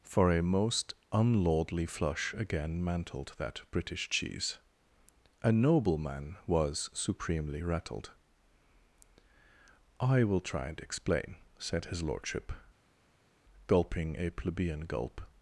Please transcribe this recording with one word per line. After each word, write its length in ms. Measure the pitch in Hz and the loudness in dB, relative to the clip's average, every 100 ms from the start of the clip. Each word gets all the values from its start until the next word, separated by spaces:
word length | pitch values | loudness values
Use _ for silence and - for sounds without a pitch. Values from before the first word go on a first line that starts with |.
For 280 | - - 90 | 0 4 6
a 120 | 85 | 6
most 500 | 87 95 110 - - - _ | 4 2 2 0 -4 -14 _
unlordly 760 | 107 117 113 85 80 80 85 85 | 2 4 4 4 4 2 -2 -4
flush 460 | - 78 71 - | -2 -2 -2 -6
again 500 | - 107 80 78 82 | -6 -4 -2 -2 -2
mantled 500 | 87 87 85 65 69 - | -2 -2 -4 -8 -10 -8
that 240 | 58 - - | -8 -8 -6
British 380 | 87 - 85 - | -4 -4 -8 -4
cheese. 500 | - - - - - _ _ _ _ _ _ _ _ | -4 -4 -6 -8 -8 _ _ _ _ _ _ _ _
A 80 | 117 | 2
nobleman 880 | 110 131 165 104 78 73 69 73 87 | 4 6 4 4 0 -2 -6 -10 -12
was 440 | - 85 73 78 - | 0 2 2 -2 -8
supremely 720 | - - 98 - 80 76 73 | -4 -4 -4 -2 -2 -2 -4
rattled. 500 | 87 82 - 52 - - _ _ _ _ _ _ _ _ - _ _ _ _ _ - _ _ _ | -2 -2 -4 -10 -12 -20 _ _ _ _ _ _ _ _ -20 _ _ _ _ _ -20 _ _ _
"I 240 | 127 131 | 4 4
will 180 | 110 92 | 6 2
try 260 | - 78 65 | 0 -6 -6
and 120 | 80 | -10
explain," 580 | - - - 82 - - - _ | -10 -6 0 0 0 -14 -20 _
said 280 | - 85 | -4 -4
his 180 | - 87 | -4 -4
lordship, 480 | 78 55 - - - - - _ _ _ _ _ _ _ _ - - | -4 -4 -6 -8 -8 -12 -12 _ _ _ _ _ _ _ _ -20 2
gulping 480 | 92 85 87 80 78 | 4 4 -2 -4 -4
a 120 | 85 | -6
plebeian 520 | - - 87 87 76 | -4 -4 -2 -4 -4
gulp. 400 | 80 62 60 - - _ | -6 -6 -6 -8 -16 _